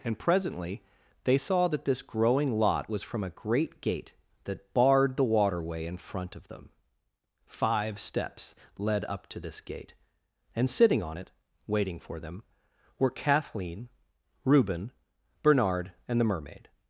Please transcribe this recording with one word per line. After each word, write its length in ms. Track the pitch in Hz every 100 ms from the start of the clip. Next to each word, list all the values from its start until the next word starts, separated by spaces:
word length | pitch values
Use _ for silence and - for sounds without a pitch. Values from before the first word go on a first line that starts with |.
And 140 | 120 107
presently 640 | - 190 190 80 87 104 _ _ _ _
they 140 | - 135
saw 320 | - 185 180
that 180 | 151 -
this 160 | 123
growing 560 | - 110 113 135 143 110
lot 320 | 107 78 64
was 140 | 104
from 220 | - 113
a 60 | 95
great 500 | - 110 123 160 -
gate 340 | - 82 - _ _ _
that 280 | - 95 _
barred 440 | 127 131 135 135 131
the 80 |
waterway 600 | 123 110 101 87 82 82
in 120 | 82 87
front 400 | - 98 90 -
of 120 | -
them. 220 | - - _ _ _ _ _ _ _ _
Five 520 | - 113 113 107 104
steps 560 | - 120 82 - - - - -
led 260 | 104 104 -
up 200 | 98 _
to 120 | -
this 200 | 80 -
gate, 340 | - 76 - _ _ _ _ _ _
and 160 | - 127
sitting 320 | - 226 135
on 160 | 82 80
it, 160 | - _ _ _ -
waiting 340 | 107 95 85
for 200 | - 82
them, 240 | 80 82 - _ _ _ _ _
were 120 | 135
Kathleen, 760 | - 147 147 - 107 90 87 120 _ _ _ _ _
Reuben, 480 | 131 143 98 85 110 _ _ _ _ _
Bernard 500 | 151 143 101 90 90 - -
and 120 | 120
the 40 |
Mermaid. 440 | 113 87 76 - - _